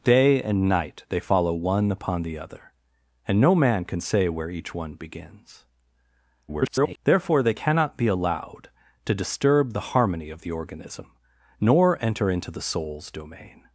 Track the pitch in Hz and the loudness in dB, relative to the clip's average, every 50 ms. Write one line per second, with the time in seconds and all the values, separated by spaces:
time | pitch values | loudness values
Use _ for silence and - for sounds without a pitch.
0 | _ 120 120 131 135 143 139 131 120 107 104 98 95 95 95 87 78 76 - - | _ 6 6 6 6 6 4 2 0 0 0 2 2 2 2 2 0 -4 -10 -18
1 | - _ 92 87 - - 98 92 87 85 85 85 85 90 95 101 104 101 95 - | -10 _ -6 -6 0 2 2 2 2 0 -2 -2 -2 0 0 2 0 0 -2 -4
2 | - - 90 87 82 82 78 78 78 - - - - - _ _ _ _ _ _ | -4 -4 -4 -4 -4 -6 -8 -10 -12 -14 -16 -18 -20 -20 _ _ _ _ _ _
3 | _ _ _ _ _ - 98 101 123 170 190 175 147 123 113 92 85 - - 85 | _ _ _ _ _ 0 2 4 4 4 4 4 4 2 2 0 -2 -4 -6 -6
4 | - - - 104 92 87 82 80 80 82 90 85 80 - - 85 82 78 78 - | -4 0 0 2 2 0 -2 -4 -6 -6 -8 -8 -10 -8 -8 -8 -8 -8 -10 -12
5 | 82 80 - 82 82 80 - 104 _ - - - _ _ _ _ _ _ _ _ | -14 -14 -14 -16 -16 -16 -20 -20 _ -20 -20 -20 _ _ _ _ _ _ _ _
6 | _ _ _ _ _ _ _ _ _ - 76 76 98 - - 135 143 - 92 _ | _ _ _ _ _ _ _ _ _ -10 -4 -4 -4 -2 0 -2 -2 -2 -2 _
7 | _ 139 170 185 - - 165 143 123 117 107 - - 151 156 165 156 143 _ - | _ 2 2 2 2 2 2 2 2 2 -2 0 -2 0 0 2 0 -2 _ -2
8 | 117 110 95 92 87 87 85 - - - - - - - _ _ _ _ _ _ | 0 0 2 2 0 0 -2 -2 -6 -14 -18 -20 -20 -20 _ _ _ _ _ _
9 | _ - 104 95 - - - - - 139 143 147 139 123 107 101 - - - 127 | _ -2 -2 -2 -2 -6 -4 0 2 4 4 4 2 0 -4 -6 -6 0 2 2
10 | 120 101 87 80 78 76 78 80 - 85 82 80 82 - 80 78 - - - - | 2 2 0 -4 -6 -10 -12 -10 -8 -6 -6 -6 -6 -8 -12 -14 -14 -14 -14 -16
11 | - _ _ _ _ _ _ _ _ _ _ _ 107 110 131 170 180 180 - - | -16 _ _ _ _ _ _ _ _ _ _ _ 4 4 6 6 6 4 2 0
12 | - 113 107 - 104 95 90 90 - - 80 - - - - 87 80 78 76 76 | -2 -2 0 0 0 0 0 -2 -4 -6 -10 -8 -8 -6 -4 -4 -4 -6 -8 -10
13 | 76 - - 80 78 76 78 - - - - - _ _ | -14 -14 -14 -14 -14 -14 -16 -18 -20 -20 -20 -20 _ _